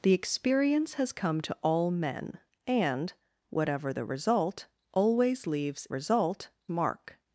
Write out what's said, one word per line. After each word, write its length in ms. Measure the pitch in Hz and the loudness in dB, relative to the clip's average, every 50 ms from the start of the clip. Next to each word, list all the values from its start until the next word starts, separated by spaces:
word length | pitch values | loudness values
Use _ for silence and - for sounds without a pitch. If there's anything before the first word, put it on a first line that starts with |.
| - | 6
The 100 | 190 185 | 4 4
experience 800 | 185 - - - - - 254 262 269 277 285 294 302 311 311 - | 4 2 -6 -6 -2 0 0 2 4 2 2 2 2 0 -2 -2
has 160 | - 262 247 | -4 -4 -4
come 300 | - - - 165 156 160 | -4 -2 -2 0 0 0
to 140 | 156 - - _ | -2 -4 -8 _
all 300 | - 160 160 165 170 175 | 0 2 2 2 2 0
men, 480 | 180 175 165 143 127 - - - - - _ _ _ _ _ | 0 0 -2 -2 -4 -4 -8 -10 -12 -14 _ _ _ _ _
and, 480 | - 254 240 180 143 127 131 156 185 - _ _ _ _ _ _ _ | -2 0 2 2 2 0 -2 -4 -6 -8 _ _ _ _ _ _ _
whatever 440 | - 160 156 151 143 139 135 135 131 | -2 -2 0 0 -2 -2 -4 -4 -4
the 120 | 123 117 | -4 -4
result, 600 | - 131 135 - 220 240 214 160 180 - - - _ _ _ _ _ - | -4 -6 -2 0 2 2 2 2 0 -2 -8 -18 _ _ _ _ _ 0
always 520 | 190 196 220 233 240 247 254 254 254 - | 2 4 4 4 4 2 2 0 -2 -2
leaves 420 | 165 151 147 143 143 139 - - - | -2 -2 0 -2 -2 -4 -6 -8 -6
result 600 | 135 135 147 - 220 240 185 160 202 _ - - _ _ _ - | -6 -6 0 2 2 2 2 0 -2 _ -10 -20 _ _ _ -6
mark. 480 | 170 170 160 131 - - _ - - _ _ _ | -2 0 0 0 -2 -4 _ -20 -20 _ _ _